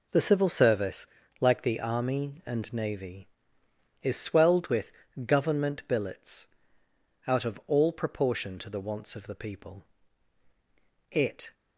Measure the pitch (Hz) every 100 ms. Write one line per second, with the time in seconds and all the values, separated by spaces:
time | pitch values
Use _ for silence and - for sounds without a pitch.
0 | _ - - 190 190 - 120 101 98 -
1 | - _ _ _ 127 123 123 113 117 117
2 | 123 139 143 143 - 117 104 117 110 101
3 | 92 95 - _ _ _ _ _ _ _
4 | 135 120 - 160 165 180 - 117 - -
5 | _ - 120 143 147 147 143 143 - 120
6 | 98 - - - - _ _ _ _ _
7 | _ _ - 127 117 101 - 143 160 -
8 | 151 - 135 117 101 92 101 101 98 107
9 | 110 107 98 101 107 98 92 92 _ _
10 | _ _ _ _ _ _ _ _ _ _
11 | _ 160 131 - - _ _